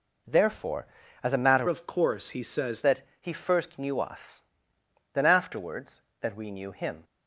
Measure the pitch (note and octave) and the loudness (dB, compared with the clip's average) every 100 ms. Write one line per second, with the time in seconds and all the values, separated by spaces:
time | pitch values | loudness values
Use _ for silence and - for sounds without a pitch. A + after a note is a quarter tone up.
0 | _ _ - D3+ G#3+ - F2 C#2+ - - | _ _ 2 4 4 0 -6 -6 -8 -20
1 | - - B2+ B2+ C3 C3 B2+ D#3+ - F3 | -20 -6 -2 2 4 4 2 -2 -4 0
2 | D#3 G#2+ - B2+ A#2 - B2+ A2+ C#3 C3 | 0 0 -4 -2 -2 0 -2 2 2 2
3 | _ _ - D3+ - F3+ - - C#3 C3+ | _ _ -10 -8 2 2 0 -8 -4 -2
4 | F2 - - - _ _ _ _ _ _ | -4 -8 -16 -18 _ _ _ _ _ _
5 | _ C#3 D3+ F3+ - A2+ E2+ E2+ C#3 - | _ 2 4 4 2 -8 -8 -10 -10 -20
6 | _ _ A2+ G2+ G#2+ G2 G2 F#2+ E3 D#2+ | _ _ -8 -6 -10 -8 -10 -6 -8 -8
7 | _ _ | _ _